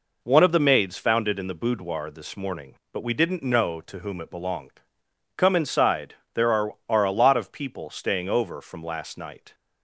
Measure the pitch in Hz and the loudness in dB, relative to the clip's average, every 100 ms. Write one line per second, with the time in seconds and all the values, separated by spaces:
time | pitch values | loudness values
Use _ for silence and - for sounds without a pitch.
0 | _ _ 120 139 175 165 143 131 95 - | _ _ 4 6 6 4 4 4 2 -2
1 | 117 113 104 98 95 85 117 113 87 80 | 2 2 2 -2 -4 -4 -2 -4 -4 -6
2 | 76 76 76 - 98 85 69 _ _ 104 | -6 -12 -14 -8 -6 -6 -10 _ _ -8
3 | 117 120 165 180 135 120 95 82 - 90 | -6 -2 -2 -2 0 0 0 -4 -10 -10
4 | 101 92 80 90 90 85 65 _ _ _ | -8 -8 -8 -6 -6 -6 -10 _ _ _
5 | _ _ _ - 185 185 147 - 120 80 | _ _ _ 0 2 2 0 2 2 2
6 | 73 - _ - 117 110 107 - - 110 | -6 -18 _ 0 2 2 -2 -8 0 2
7 | 101 101 127 127 101 - 135 - 76 - | 2 6 6 4 -2 -10 -10 -8 -12 -6
8 | 110 95 90 117 98 73 - 87 82 80 | -2 -2 0 0 -2 -8 -12 -10 -8 -8
9 | 78 - 80 - - _ _ _ | -8 -12 -12 -12 -20 _ _ _